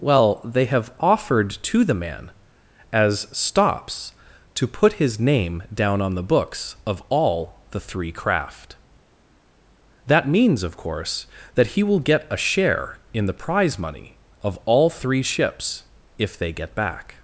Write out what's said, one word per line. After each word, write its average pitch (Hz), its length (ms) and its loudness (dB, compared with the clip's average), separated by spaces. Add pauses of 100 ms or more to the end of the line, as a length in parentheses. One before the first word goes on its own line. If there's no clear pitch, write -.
"Well, 123 420 4
they 127 220 0
have 117 320 -2
offered 143 520 2 (140)
to 233 200 2
the 156 100 2
man 85 380 -8 (580)
as 107 440 2
stops - 800 -2 (400)
to - 120 -2
put 214 280 2
his 113 260 0
name 101 420 0 (120)
down 101 280 2
on 95 140 0
the 90 140 -6
books - 480 -2 (100)
of 95 220 -4
all 117 640 -2
the 101 100 -6
three 85 300 -8
craft. - 680 -4 (1300)
That 135 220 4
means, 165 360 4
of 82 140 -6
course, 80 500 -8 (280)
that 120 200 4
he 202 80 2
will 202 160 2
get 151 300 2
a - 80 -4
share 107 600 -2 (160)
in 107 120 0
the 92 140 -4
prize 175 380 0
money 76 400 -12 (240)
of 98 220 -4
all 143 260 4
three 131 320 -2
ships - 600 -4 (340)
if 107 200 -4
they 82 160 -4
get 80 200 -10
back. - 500 -6